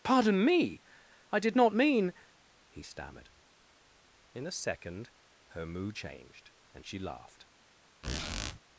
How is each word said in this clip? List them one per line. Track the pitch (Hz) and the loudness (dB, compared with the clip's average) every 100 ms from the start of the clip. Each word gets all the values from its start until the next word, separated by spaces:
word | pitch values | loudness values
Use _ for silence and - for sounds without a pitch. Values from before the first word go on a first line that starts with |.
"Pardon | - 262 220 190 | 4 4 6 4
me! | 247 349 110 78 - - - - _ | 4 4 2 -4 -18 -20 -20 -20 _
I | 208 | 0
did | 220 | 2
not | 247 233 | 4 4
mean" | 208 294 247 180 - - _ _ _ _ | 6 4 4 0 -4 -20 _ _ _ _
he | - | -18
stammered. | - - 69 - - - _ _ _ _ _ _ _ _ _ | -14 -14 -14 -16 -20 -20 _ _ _ _ _ _ _ _ _
In | 120 151 | -12 -10
a | |
second | 196 - 85 - 90 123 _ _ _ _ | -6 -6 -6 -8 -12 -12 _ _ _ _
her | 82 82 | -10 -8
mood | 87 101 | -6 -6
changed, | 104 76 67 65 - - _ _ | -8 -12 -16 -20 -20 -20 _ _
and | - | -20
she | - 98 | -12 -10
laughed. | 92 62 - - - _ _ _ _ _ - - - - 57 - _ | -10 -12 -16 -20 -20 _ _ _ _ _ -6 -6 -4 -6 -6 -10 _